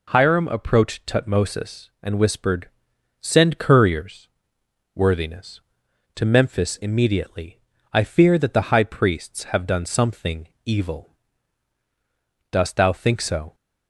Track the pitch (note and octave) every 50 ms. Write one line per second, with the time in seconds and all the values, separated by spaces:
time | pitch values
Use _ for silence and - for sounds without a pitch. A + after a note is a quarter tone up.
0 | _ - - B2+ C3+ D3+ E3 F3 E3+ - - A2 _ - - A#2 A2 - - -
1 | _ - - A2+ - G#2 G2+ G2+ G2+ - - - - - - - - _ _ _
2 | - G2+ G#2 G2+ G#2+ G2+ - - - G2 F#2 F2+ - - _ _ _ _ _ _
3 | _ _ _ _ - - - D#3 E3 E3 D3 _ - - C#3 B2+ A2+ F#2 E2 D2+
4 | E2+ F#2 - - _ _ _ _ _ _ _ _ _ _ _ _ _ _ _ -
5 | F#2+ F#2+ F#2 F2 E2 D#2 E2 F2+ - - - - _ _ _ _ _ _ _ _
6 | _ _ _ - A#2 A2 A2+ B2+ C3 B2 - - F2+ - - - G#2 G#2 G#2+ A#2
7 | A#2+ A2 G2+ F2+ - - _ E2+ E2 E2 _ _ _ _ _ _ _ _ - A2
8 | G#2+ - - - E3+ F3 F3 E3 D3 B2+ - A2 F#2 - B2+ A2+ A2 - - -
9 | A#2+ G2 E2 - - - _ - - - - F#2+ F2+ F#2 F#2+ F2 F2 - - -
10 | A#2+ A#2 A2 - - F2 D#2+ D#2+ D#2+ _ _ _ _ A#2 A2 G2+ F#2+ E2+ D2+ -
11 | - _ _ _ _ _ _ _ _ _ _ _ _ _ _ _ _ _ _ _
12 | _ _ _ _ _ _ _ _ _ _ - F#2+ F2+ - - - F#2+ F#2 F#2 -
13 | - A#2+ A#2+ - - - F2 D#2+ D2+ - _ _ _ _ _ _ _